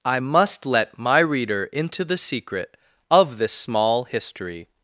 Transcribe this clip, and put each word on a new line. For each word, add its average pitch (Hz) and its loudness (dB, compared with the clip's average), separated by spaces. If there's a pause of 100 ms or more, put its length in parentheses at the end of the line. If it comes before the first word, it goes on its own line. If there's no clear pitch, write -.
I 127 -2
must 151 0
let 120 0
my 127 2
reader 120 0
into 165 -6
the 180 -4
secret - -6 (340)
of 165 6
this 107 -2
small 113 0
history. 90 -8 (160)